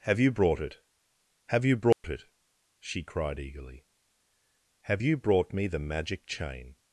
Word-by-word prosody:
"Have 105 +1 +3
you 135 +1 +7
brought 125 - +3
it? - - -8 0.7
Have 120 +1 +3
you 130 -1 +5
brought 115 +1 +3
it?" - - -7 0.5
she - - -6
cried 75 -2 -4
eagerly. 70 -2 -13 1.0
"Have 100 +2 +1
you 155 +5 +3
brought 105 -8 +3
me 100 +1 -1
the 90 - -4
magic 75 +1 -5
chain?" 65 +1 -8
95 Hz, 155 wpm, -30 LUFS, 70-120 Hz, 1.0 s, you